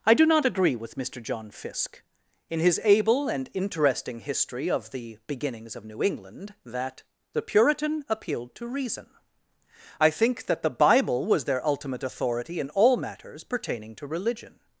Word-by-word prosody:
I 225 Hz, -, +9 dB
do 320 Hz, -, +7 dB
not 315 Hz, -2 st, +5 dB
agree 185 Hz, -, +2 dB
with 115 Hz, -1 st, -10 dB
Mister 130 Hz, -1 st, -5 dB
John 110 Hz, -1 st, -6 dB
Fiske, -, -, -5 dB, 0.5 s
in 165 Hz, -, -2 dB
his 175 Hz, +1 st, +4 dB
able 220 Hz, +6 st, +5 dB
and 130 Hz, -2 st, -3 dB
interesting 150 Hz, -10 st, 0 dB
history -, -, -1 dB
of -, -, -1 dB
the 115 Hz, -4 st, -9 dB
"Beginnings 120 Hz, -6 st, -5 dB
of -, -, -12 dB
New 110 Hz, 0 st, -10 dB
England," 200 Hz, +1 st, -3 dB
that 125 Hz, +2 st, -6 dB, 0.3 s
"the -, -, -1 dB
Puritan 300 Hz, +6 st, +3 dB
appealed 150 Hz, -, -4 dB
to 235 Hz, -, -9 dB
reason;" 255 Hz, 0 st, -4 dB, 0.9 s
I 155 Hz, 0 st, +7 dB
think 225 Hz, +7 st, 0 dB
that -, -, -1 dB
the -, -, +1 dB
Bible 160 Hz, -, +4 dB
was 165 Hz, -9 st, +3 dB
their 130 Hz, -2 st, -1 dB
ultimate 140 Hz, -3 st, -2 dB
authority 125 Hz, +5 st, -3 dB
in 140 Hz, 0 st, -4 dB
all 235 Hz, +9 st, +6 dB
matters -, -, -9 dB
pertaining 110 Hz, -, -5 dB
to 145 Hz, -, -9 dB
religion. 200 Hz, -, -4 dB
155 Hz, 165 wpm, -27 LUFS, -, 0.9 s, I